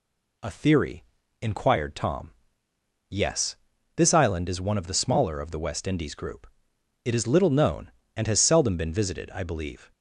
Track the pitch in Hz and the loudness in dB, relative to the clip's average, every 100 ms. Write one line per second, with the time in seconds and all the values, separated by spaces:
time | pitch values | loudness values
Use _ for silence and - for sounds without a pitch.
0 | _ _ _ _ 110 - 147 151 76 - | _ _ _ _ -12 -2 4 4 2 -6
1 | _ _ _ _ 113 - - 101 73 - | _ _ _ _ -6 0 2 2 0 -4
2 | 101 67 - _ _ _ _ _ _ _ | -4 -4 -10 _ _ _ _ _ _ _
3 | _ 98 87 - - - _ _ _ - | _ -2 -2 -2 -6 -8 _ _ _ 0
4 | 170 170 123 87 90 90 92 104 92 92 | 4 6 4 2 -4 -4 -2 -2 -2 -4
5 | - 127 127 73 76 78 78 69 95 92 | 0 2 0 -2 -6 -6 -4 -4 -4 -4
6 | 76 - - 58 - _ _ _ _ _ | -6 -8 -10 -10 -20 _ _ _ _ _
7 | 123 113 110 160 190 135 131 62 - _ | -2 -2 2 4 4 4 2 0 -10 _
8 | _ - 110 104 - 165 123 85 82 87 | _ -4 0 2 4 4 4 0 0 0
9 | 95 - - 95 87 80 76 58 - _ | -2 -4 -10 -8 -6 -4 -6 -10 -20 _